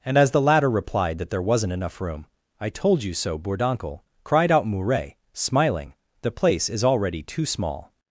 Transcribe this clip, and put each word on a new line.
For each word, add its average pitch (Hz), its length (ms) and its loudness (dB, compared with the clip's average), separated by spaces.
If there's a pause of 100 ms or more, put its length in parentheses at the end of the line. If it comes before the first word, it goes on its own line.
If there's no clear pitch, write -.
And 135 140 2
as 139 140 6
the 147 100 4
latter 143 280 4
replied 92 500 -2
that - 100 -6
there 98 120 -4
wasn't 104 320 0
enough 90 280 -6
room: 80 240 -8 (340)
"I 104 100 -6
told 180 340 0
you 92 100 -4
so, 82 240 -4
Bourdoncle," 98 640 -4 (220)
cried 170 280 4
out 147 140 4
Mouret, 98 500 -2 (180)
smiling; 113 600 -2 (280)
"the 117 100 -2
place 113 380 0
is 113 140 -4
already 101 400 0
too - 220 -6
small. - 460 -6 (180)